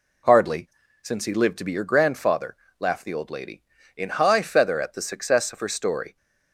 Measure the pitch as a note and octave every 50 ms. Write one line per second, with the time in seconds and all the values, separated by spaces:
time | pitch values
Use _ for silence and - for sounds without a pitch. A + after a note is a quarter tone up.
0 | _ _ _ _ _ B2 A#2+ A#2 F#2+ E2 D#2+ E2 - _ _ _ _ _ _ _
1 | _ - A#2+ G#2 - A2 G2+ G#2+ A#2 A2 F2+ - F#2+ F#2+ E2+ F#2 G#2 F#2 C3 C#3+
2 | D#3+ D3+ C3 - - G#2+ E2 D2+ C2+ - _ _ _ _ _ _ G2 F#2 E2+ -
3 | - G2+ E2+ F2+ E2 - D2+ C#2 C2 - G#1+ _ _ _ _ _ _ _ _ -
4 | F#2+ F#2 - - D#3 F#3 A3 A3 F3 - - D#3 A#2+ G2 E2+ D#2 C#2+ - _ -
5 | - - - - - - C3 B2 - - - - A2+ G2+ - - - G2 E2 C2
6 | - - _ _ _ _ _ _ _ _